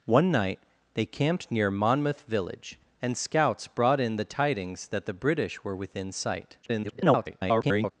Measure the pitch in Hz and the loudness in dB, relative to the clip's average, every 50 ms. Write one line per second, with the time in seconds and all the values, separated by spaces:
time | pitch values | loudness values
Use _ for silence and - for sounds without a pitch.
0 | _ - 110 131 175 190 165 117 98 95 - _ _ _ _ _ _ _ _ 117 | _ 4 4 6 6 6 4 2 2 0 -4 _ _ _ _ _ _ _ _ -4
1 | 110 - - - 139 151 175 180 - _ 117 113 104 98 98 101 104 110 127 143 | -4 -4 -2 -2 0 0 0 -2 -4 _ 0 2 2 2 2 2 2 4 4 2
2 | 147 143 143 - - - 110 104 90 92 - - - - - _ _ _ _ _ | 2 -2 -4 -6 -6 -4 -2 -2 -2 -4 -10 -12 -14 -18 -18 _ _ _ _ _
3 | - 123 123 - - - - 156 156 131 104 - - - _ - 120 123 143 139 | -4 -4 -4 -4 -6 -2 2 2 2 2 0 -2 -10 -10 _ 2 4 4 4 2
4 | 123 113 110 107 104 _ - - 143 147 135 101 90 90 92 - - - - 101 | 0 -2 -2 -2 -4 _ -2 -2 0 0 0 -2 -4 -8 -8 -10 -10 -6 -6 -6
5 | - - 98 87 - 139 165 151 113 87 - - - 101 98 92 98 - _ 98 | -4 -6 -8 -2 -2 -2 0 0 -2 -4 -6 -8 -8 -6 -6 -6 -6 -8 _ -8
6 | 95 95 92 - - 113 92 92 - _ - _ _ - 117 110 107 107 - - | -8 -8 -8 -6 -4 -4 -4 -4 -8 _ -20 _ _ -4 -4 -4 -4 -6 -6 0
7 | 196 170 131 123 - - - _ 95 92 - 185 - 143 101 104 110 98 _ _ | 2 4 4 2 0 -6 -10 _ -2 0 0 2 2 2 0 0 0 -2 _ _